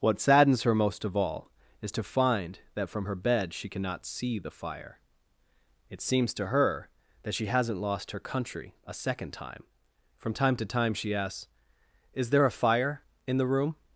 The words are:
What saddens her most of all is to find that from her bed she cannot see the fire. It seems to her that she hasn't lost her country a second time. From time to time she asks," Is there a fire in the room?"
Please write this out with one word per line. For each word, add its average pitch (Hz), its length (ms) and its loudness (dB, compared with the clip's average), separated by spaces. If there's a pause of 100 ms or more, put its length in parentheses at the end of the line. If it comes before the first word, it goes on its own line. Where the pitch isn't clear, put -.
What 107 180 2
saddens 139 440 6
her 120 100 4
most 107 320 0
of 92 100 -4
all 85 360 -2 (280)
is 107 120 -8
to - 100 -4
find 107 560 0 (160)
that 98 160 -4
from 101 160 -4
her 98 120 -4
bed 101 380 0
she - 140 -10
cannot 95 380 -6
see 123 340 -4
the 87 100 -8
fire. 73 520 -10 (880)
It 95 140 -12
seems 127 320 2
to 123 140 -4
her 110 420 0 (320)
that 107 100 -6
she 110 140 -2
hasn't 117 340 0
lost 101 300 -4
her 101 80 -8
country - 560 -8 (100)
a - 80 -12
second 101 400 -6
time. - 300 -12 (520)
From 113 200 -4
time 131 220 4
to 110 100 -4
time 117 260 0
she 104 220 -4
asks," 98 340 -6 (640)
Is 123 160 -2
there 143 160 6
a 123 60 4
fire 123 540 2 (220)
in 131 120 0
the 131 80 2
room?" 135 300 0 (180)